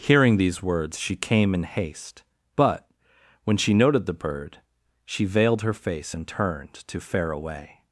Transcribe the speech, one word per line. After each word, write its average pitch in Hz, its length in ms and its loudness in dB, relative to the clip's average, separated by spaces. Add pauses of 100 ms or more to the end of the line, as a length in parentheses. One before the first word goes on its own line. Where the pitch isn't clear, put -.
Hearing 131 360 6
these 92 260 0
words 85 340 -4
she - 180 -6
came 104 380 2
in 90 80 -2
haste; - 600 -8 (320)
but, 131 340 0 (540)
when 107 120 2
she 104 200 2
noted 120 320 4
the 90 60 -4
bird, 73 440 -8 (460)
she - 220 -4
veiled 107 340 2
her 110 140 -2
face 85 420 -8
and 82 120 -8
turned 80 460 -4 (140)
to 90 140 -10
fare 82 320 -4
away. 76 480 -12 (120)